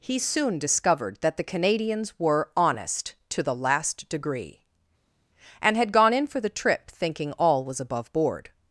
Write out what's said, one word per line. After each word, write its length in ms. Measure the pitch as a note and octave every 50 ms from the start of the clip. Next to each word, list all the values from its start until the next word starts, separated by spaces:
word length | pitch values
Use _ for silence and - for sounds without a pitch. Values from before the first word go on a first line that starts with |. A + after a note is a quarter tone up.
| -
He 140 | - C4
soon 400 | B3+ - - - D#4 D4 B3 F#3+
discovered 600 | D3 D3 C#3 - - - F#3 E3 C#3 A#2+ F#2+ G2+ _
that 160 | - D#3+ -
the 60 | - E3
Canadians 720 | - - E3+ F3 G3 A3 A3 A3 A3 A3 G#3+ A3 G3 _
were 320 | _ E3+ D#3 D3+ D3+ - _ _
honest 560 | F3+ F3 D#3 C3 A2 F#2 - - - - - - _ _ _
to 140 | - - C#3+
the 100 | C#3+ B2
last 560 | B2 C3 C3 C#3 D3+ D3+ - - - - _
degree, 560 | - D3+ C#3+ D3+ C#3 B2 F#2 D2+ - _ _ _ _ _ _ _ _ _ _ _ _ _ _ _ _ _ - - - -
and 140 | - G#3+ G#3+
had 140 | A3+ A#3+ G#3
gone 220 | G3 A3 A3 A3+
in 140 | A#3 C4 D4
for 140 | C#4+ - C4+
the 100 | G#3+ G3+
trip 400 | _ - - A#3+ E3+ - _ -
thinking 420 | - _ F3+ E3 D#3 - D3+ D3
all 320 | - - E3 E3 D3 C3 C3
was 160 | C3+ C3 -
above 320 | C3 A#2+ B2 A#2+ A#2 -
board. 380 | - D#3+ D#3+ C3 F#2+ C#2 - - _ _ _ _